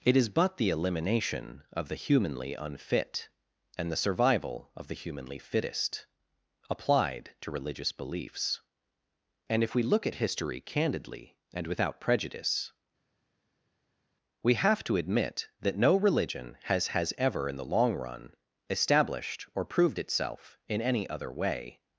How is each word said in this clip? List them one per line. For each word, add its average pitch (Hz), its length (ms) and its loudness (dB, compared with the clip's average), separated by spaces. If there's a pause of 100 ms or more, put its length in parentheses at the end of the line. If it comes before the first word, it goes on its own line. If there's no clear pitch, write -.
It 131 140 6
is 120 120 4
but 175 280 2
the 101 140 4
elimination 80 880 0 (100)
of 80 160 -4
the 78 80 -4
humanly 69 600 2
unfit, - 760 -4 (480)
and 85 140 -2
the 78 120 -2
survival 95 720 0
of - 120 -12
the 80 80 -6
humanly 69 420 -8
fittest, - 720 -4 (640)
applied 73 720 0
to 82 100 -8
religious 71 400 -4
beliefs; 71 680 -6 (880)
and 113 160 2
if 110 120 -2
we 123 80 4
look 147 240 2
at 104 80 -4
history 78 440 -2
candidly 67 760 -4 (160)
and 85 140 -4
without 87 340 -2
prejudice, - 720 -2 (1700)
we 123 100 4
have 202 320 2
to 104 120 2
admit 87 520 0 (140)
that 95 160 0
no 139 180 6
religion 82 680 0
has 92 240 0
has 85 280 0
ever 95 320 0
in 69 80 -4
the 67 160 -4
long 110 220 4
run 62 400 -8 (340)
established - 840 0
or 92 100 -2
proved 160 320 2
itself - 600 -4 (100)
in 110 140 0
any 120 260 0
other 73 240 -4
way. 69 480 -2 (180)